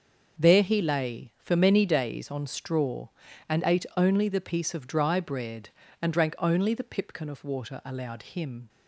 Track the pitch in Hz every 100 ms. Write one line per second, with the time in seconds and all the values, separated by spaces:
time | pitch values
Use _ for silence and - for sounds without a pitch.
0 | _ _ _ - 165 190 185 214 165 143
1 | 127 117 127 _ - 175 190 202 202 147
2 | 120 120 - 143 143 - - 160 139 123
3 | 120 _ - - - 160 170 180 - -
4 | 185 196 208 190 - 170 165 151 127 160
5 | 151 180 170 135 117 113 104 _ - _
6 | 170 160 156 - 170 175 202 226 - -
7 | - - 151 143 143 135 117 135 135 131
8 | 123 113 - 180 151 120 117 _